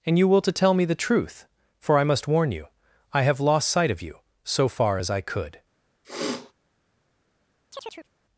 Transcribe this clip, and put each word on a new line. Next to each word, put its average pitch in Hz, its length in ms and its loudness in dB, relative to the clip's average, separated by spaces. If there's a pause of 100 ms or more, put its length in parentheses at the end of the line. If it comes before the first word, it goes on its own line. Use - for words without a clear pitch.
And 165 120 2
you 190 100 6
will 190 140 6
to 185 100 -2
tell 190 220 2
me 180 120 2
the 165 100 -2
truth, - 500 -2 (340)
for 147 180 2
I 143 60 4
must 147 240 0
warn 156 240 0
you, 78 160 -8 (460)
I 135 100 2
have 135 160 2
lost 147 300 0
sight 170 220 0
of 85 100 -6
you... - 180 -14 (240)
so - 240 0
far 107 300 0
as 92 140 -6
I 101 100 -2
could. 82 400 -8 (2750)